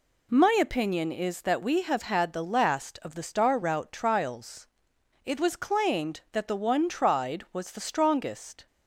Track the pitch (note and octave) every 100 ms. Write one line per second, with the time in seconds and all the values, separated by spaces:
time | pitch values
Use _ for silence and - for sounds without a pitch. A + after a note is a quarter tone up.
0 | _ _ _ B3 F#4+ A4+ D4+ B3 G#3 F3+
1 | D#3+ C3+ F3+ E3+ - D#3 G#3 E4 E4+ C#4
2 | - F#3+ F3 E3+ E3 A#3+ G3 C#3 - -
3 | E3 E3 - - A#3 C4+ E3 D#3 - -
4 | A3+ G#3+ C#3 A#2 - - - _ _ _
5 | _ _ - C#4 E4+ - - G#4 G#4 F#3+
6 | D3+ D#3+ _ A3 G#3 G3+ G#3+ C4+ E4+ -
7 | A3+ C#3+ B2+ E3+ - F#3 - - - -
8 | D#4 D4 C3 G#2+ - - - _